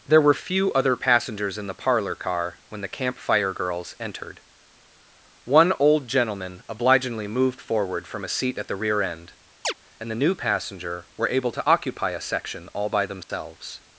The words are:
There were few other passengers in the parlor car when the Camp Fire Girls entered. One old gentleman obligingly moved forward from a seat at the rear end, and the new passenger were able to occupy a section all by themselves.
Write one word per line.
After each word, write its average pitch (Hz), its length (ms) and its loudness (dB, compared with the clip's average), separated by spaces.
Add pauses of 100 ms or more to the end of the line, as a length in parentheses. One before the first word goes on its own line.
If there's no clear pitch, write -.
There 156 160 8
were 147 120 8
few 190 400 0
other 131 220 4
passengers 104 640 0
in 101 100 -6
the 95 60 -6
parlor 104 420 0
car 90 440 -4 (100)
when 104 120 -8
the 98 60 -6
Camp 127 300 -4
Fire 104 360 2
Girls 90 460 -4
entered. 98 420 -10 (1040)
One 160 340 6
old 147 280 4
gentleman 101 600 -2
obligingly 120 600 0
moved 127 340 0
forward 92 460 -2
from 104 160 -8
a 92 60 -8
seat 127 280 -2
at 104 100 -6
the 101 80 -4
rear 107 260 0
end, 85 320 -6 (680)
and 113 100 -8
the 110 60 -4
new 147 180 2
passenger 92 720 -4 (100)
were 110 120 -2
able 123 240 0
to - 140 -6
occupy 131 440 0
a 87 100 -6
section 87 520 -6
all 104 160 -2
by 104 180 0
themselves. 90 760 -10 (160)